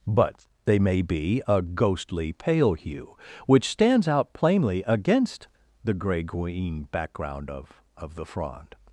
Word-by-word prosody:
But - - +1 0.2
they 105 -1 +4
may 95 -2 +3
be 90 - -1
a 100 -2 +4
ghostly 90 -2 -2
pale 155 - +2
hue 75 -2 -11 0.3
which 135 0 +6
stands 225 -3 +4
out 145 -4 +1
plainly 160 - +2
against 195 - +1 0.4
the 110 - 0
grey 90 -3 -2
green 85 -1 -6
background 70 -1 -7
of 70 -2 -14 0.2
of 80 0 -13
the 80 -2 -10
frond. - - -10
95 Hz, 140 wpm, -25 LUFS, 80-130 Hz, 0.4 s, which